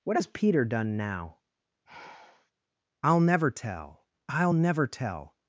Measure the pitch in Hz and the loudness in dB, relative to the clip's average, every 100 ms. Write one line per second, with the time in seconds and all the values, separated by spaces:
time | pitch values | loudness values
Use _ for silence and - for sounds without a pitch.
0 | - 226 - - 214 160 117 113 110 107 | -2 -2 -2 0 2 2 2 -2 -2 -2
1 | 104 95 85 - _ _ _ _ _ - | -4 -6 -10 -16 _ _ _ _ _ -20
2 | - - - _ _ _ _ _ _ _ | -20 -20 -20 _ _ _ _ _ _ _
3 | 143 170 170 175 151 - 117 87 73 82 | 2 4 4 4 2 -2 -8 -8 -12 -18
4 | _ _ - 147 175 165 170 156 135 - | _ _ -8 -2 2 4 2 2 -2 -2
5 | 117 82 71 _ | -8 -8 -14 _